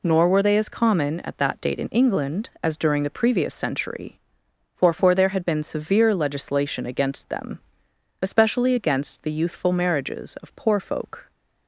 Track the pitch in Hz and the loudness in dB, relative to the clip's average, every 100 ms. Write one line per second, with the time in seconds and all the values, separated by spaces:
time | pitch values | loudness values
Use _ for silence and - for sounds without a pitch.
0 | 170 160 175 190 202 208 214 - 233 185 | 2 4 4 4 4 2 -2 0 2 2
1 | 143 160 - - 139 - 143 143 147 233 | 0 -2 -8 -2 -2 -2 -4 -4 -2 0
2 | 262 185 139 170 226 - 165 156 156 147 | 2 2 -2 -4 -8 -4 -4 0 0 2
3 | 147 - 240 214 - - 123 - - - | -2 0 0 2 -2 -4 -6 -6 -6 -8
4 | 87 - _ _ _ _ _ _ 175 165 | -12 -16 _ _ _ _ _ _ 2 4
5 | 180 180 190 190 180 151 151 151 151 208 | 4 4 2 0 -2 -2 -4 -8 0 2
6 | 226 190 147 139 - 143 143 - 123 127 | 4 2 -2 -4 -2 0 0 -4 -6 -2
7 | 135 - - - 50 - _ _ _ _ | -2 -2 -8 -8 -8 -12 _ _ _ _
8 | _ _ 196 - 220 - 247 247 165 139 | _ _ 0 2 2 2 0 0 0 -2
9 | 143 - 156 156 170 - 180 180 180 156 | -4 -8 -6 -2 -4 -2 -2 0 0 0
10 | 135 - - - - - - 208 - - | -4 -10 -10 -14 -16 -4 0 0 -2 -6
11 | - - - _ _ _ | -6 -12 -18 _ _ _